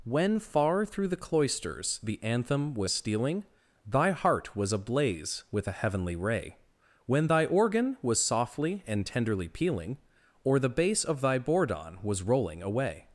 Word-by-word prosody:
When 170 Hz, -, +2 dB
far 185 Hz, -2 st, +2 dB
through 200 Hz, -2 st, -3 dB
the 180 Hz, -, -1 dB
cloisters 160 Hz, -6 st, -1 dB
the 110 Hz, -1 st, -6 dB
anthem 140 Hz, +6 st, -1 dB
was 95 Hz, -5 st, 0 dB
stealing, 130 Hz, -, -1 dB, 0.4 s
Thy 135 Hz, -, +3 dB
heart 165 Hz, -, +1 dB
was 100 Hz, +1 st, -1 dB
ablaze 110 Hz, -, -1 dB
with 105 Hz, -1 st, -2 dB
a 100 Hz, -, -3 dB
heavenly 95 Hz, -5 st, -2 dB
ray 105 Hz, +2 st, -3 dB, 0.5 s
When 145 Hz, +6 st, +3 dB
thy 160 Hz, 0 st, +5 dB
organ 230 Hz, +7 st, +3 dB
was 115 Hz, -3 st, +3 dB
softly 145 Hz, -, 0 dB
and 105 Hz, -3 st, -2 dB
tenderly 110 Hz, -8 st, -2 dB
pealing, 145 Hz, -, -3 dB, 0.5 s
Or 135 Hz, +1 st, +5 dB
the 135 Hz, -, +2 dB
bass 190 Hz, -, +2 dB
of 160 Hz, -4 st, -2 dB
thy 135 Hz, -1 st, +3 dB
bourdon 125 Hz, -, -1 dB
was 105 Hz, -3 st, -2 dB
rolling 95 Hz, -, 0 dB
away. 120 Hz, +9 st, -3 dB
130 Hz, 155 wpm, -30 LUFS, 105-165 Hz, 0.5 s, thy